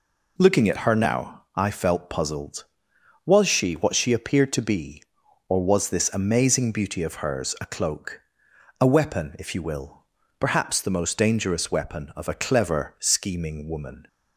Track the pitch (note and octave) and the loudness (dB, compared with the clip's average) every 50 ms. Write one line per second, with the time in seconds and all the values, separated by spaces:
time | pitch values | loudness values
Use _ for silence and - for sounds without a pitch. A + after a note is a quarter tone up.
0 | _ _ _ _ _ _ _ - F#3 F#3 F#3 D3+ A2+ F#2+ - - - A#2+ A2+ A2 | _ _ _ _ _ _ _ 4 4 6 6 6 4 4 2 2 2 2 2 4
1 | G#2+ D2 B1 B1 - - - - _ _ _ - G2 G#2 - - - F2+ F2 F2 | 2 2 0 -2 -4 -8 -16 -20 _ _ _ -2 0 0 -2 0 0 0 0 0
2 | - - - F2+ D#2+ D2 D#2 D2 C#2+ C#2+ - - - _ _ _ _ _ _ _ | -2 -6 -4 -4 -2 -2 -4 -8 -8 -10 -12 -16 -16 _ _ _ _ _ _ _
3 | _ _ _ _ _ D3+ F#3 G#3 G3+ E3+ - - - F2+ D#2+ D2 - G2+ - - | _ _ _ _ _ 4 6 6 6 4 2 0 0 -2 -2 0 0 0 2 2
4 | - B2 A#2+ A2 - - - C#3 C#3 C3+ - - A2+ A2+ G#2+ F2+ D2 C#2 C#2+ - | 2 2 0 0 0 0 2 2 2 2 0 -2 0 0 -2 -2 -2 -8 -14 -18
5 | _ _ _ _ _ _ _ _ _ _ F#2 F#2+ F2+ F#2 G2+ G2+ - - F#2 F2 | _ _ _ _ _ _ _ _ _ _ 0 0 4 4 2 2 2 -2 -2 -2
6 | - - - G2 F#2+ G2+ A2+ A#2+ C3 C3 B2 - B2+ A#2 G2+ A2 G2+ - - F#2 | -2 -2 -2 -2 -2 0 2 2 2 2 2 0 0 -2 -2 -4 -4 -4 -4 -4
7 | E2 D#2 - - - D2+ C#2 C2 C2 - - - - _ - - G2 D#2+ D2+ D2 | -6 -6 -6 -6 -6 -6 -4 -4 -6 -8 -8 -10 -10 _ -6 -4 -4 -4 -4 -6
8 | - - - - _ _ _ _ _ _ _ _ - - _ _ C3 C3 C3 D#3 | -10 -14 -14 -14 _ _ _ _ _ _ _ _ -20 -20 _ _ 2 4 4 4
9 | D3+ - - F2+ D#2 C#2+ D#2+ - F2+ - - F#2+ D#2+ E2 D2+ C#2+ C2+ - - _ | 2 2 -4 -6 -6 -6 -10 -12 -12 -8 -8 -6 -6 -4 -6 -6 -8 -12 -16 _
10 | _ _ _ _ _ _ _ _ - C3+ - E3 - - - - - G#2 F#2 F2 | _ _ _ _ _ _ _ _ -2 0 0 0 0 0 -4 -4 -2 -2 -2 -2
11 | F2 - - - G#2+ A2 A2+ G#2+ - G2 F2 D#2+ - - F2 D#2 C#2+ - - E2 | -2 -4 0 2 2 2 2 0 0 -2 -2 -2 -2 -2 -2 -2 -2 -4 -10 -10
12 | D2 D2 - D#2 D#2 - D#2 - - - C3+ B2 G#2 D#2+ E2 D2 C2+ - _ _ | -10 -10 -12 -8 -6 -6 -6 -6 -2 2 4 4 4 4 0 -2 -2 -4 _ _
13 | - - - - - G#2 F2+ E2+ E2 D#2 D#2 D#2 D2+ D#2 D#2+ D2+ C#2+ C2 B1 - | -2 0 0 0 -2 -4 -4 -4 -6 -6 -8 -8 -8 -8 -8 -8 -8 -10 -14 -16
14 | - _ _ _ _ _ _ | -20 _ _ _ _ _ _